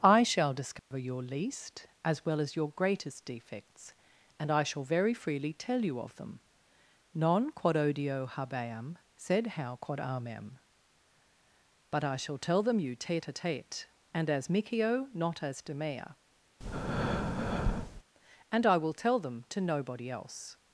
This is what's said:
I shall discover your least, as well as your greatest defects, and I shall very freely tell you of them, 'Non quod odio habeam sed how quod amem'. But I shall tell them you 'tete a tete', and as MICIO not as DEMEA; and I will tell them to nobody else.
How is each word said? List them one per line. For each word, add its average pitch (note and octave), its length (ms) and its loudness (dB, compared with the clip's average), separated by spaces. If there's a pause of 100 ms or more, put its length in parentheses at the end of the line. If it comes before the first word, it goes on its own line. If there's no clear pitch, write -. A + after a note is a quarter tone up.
I G#3+ 200 12
shall D#3 320 4
discover - 420 -8
your B2+ 240 -2
least, C#3 640 -6 (180)
as D#3+ 220 2
well D#3 140 2
as C#3+ 160 -2
your D3+ 160 0
greatest F#3 520 -2
defects, - 720 -12 (460)
and D3+ 100 -2
I D3+ 140 4
shall C#3+ 200 -4
very F3 300 2
freely D3+ 400 -2
tell B3 320 -2
you C3+ 140 -2
of A2 160 -10
them, - 240 -12 (760)
'Non F3 380 4
quod E3 240 2
odio C#3+ 520 2
habeam B2+ 720 -6 (180)
sed G#3+ 300 0
how C3+ 300 -4
quod C#3+ 240 -6
amem'. A#2+ 580 -6 (1300)
But D3+ 120 0
I C#3 120 0
shall C3+ 240 -6
tell F#3 240 2
them A3+ 160 2
you C3 160 -2
'tete E3 320 -2
a D3+ 40 -8
tete', - 540 -6 (260)
and E3 160 0
as C#3+ 220 0
MICIO A3+ 640 0
not E3+ 300 -2
as C#3 180 -4
DEMEA; D3 540 -6 (2250)
and A#3 160 4
I F#3 100 8
will D#3+ 160 0
tell A#3+ 260 2
them B2 300 -6
to - 100 -4
nobody C3 520 -2
else. - 460 -12 (160)